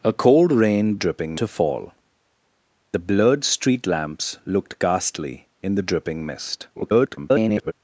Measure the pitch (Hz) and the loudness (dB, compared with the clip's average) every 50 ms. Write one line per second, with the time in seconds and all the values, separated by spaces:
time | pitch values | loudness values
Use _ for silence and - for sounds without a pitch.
0 | - 110 110 - - 123 135 160 175 180 - 117 110 107 104 104 107 107 104 101 | 0 -2 -2 4 4 6 6 6 6 4 4 4 4 4 2 2 2 0 -2 0
1 | 98 87 78 - 82 80 82 80 117 107 - - 87 73 67 55 50 - _ _ | -2 -4 -2 -2 -6 -8 -4 -6 -6 -6 -2 -2 0 0 0 -6 -10 -14 _ _
2 | _ _ _ _ _ _ _ _ _ _ _ _ _ _ _ _ _ _ - 95 | _ _ _ _ _ _ _ _ _ _ _ _ _ _ _ _ _ _ -6 -6
3 | 85 92 101 101 107 120 139 143 143 - - - - 135 127 123 - 92 85 80 | -2 0 2 4 4 4 4 2 0 -4 -4 0 0 0 0 0 0 -2 -2 -2
4 | 78 76 76 - - - - - _ - 92 98 - - - _ - 90 90 92 | -2 -6 -6 -8 -8 -10 -10 -10 _ -2 -2 -2 -2 -4 -6 _ 0 0 0 0
5 | - - - - 78 69 64 - _ _ _ _ - 95 101 98 92 90 90 80 | -2 -4 -6 -6 -10 -10 -10 -14 _ _ _ _ -6 -2 -2 -2 -2 -2 -4 -4
6 | - 85 80 80 78 76 67 - - - - _ - _ _ - - - 110 117 | -2 -4 -8 -6 -8 -8 -10 -10 -10 -12 -12 _ -14 _ _ -10 -4 2 2 2
7 | 135 - - - 69 - 131 127 110 110 107 104 _ 156 - _ | 2 0 -4 -14 -2 0 0 2 2 0 0 -2 _ -6 -10 _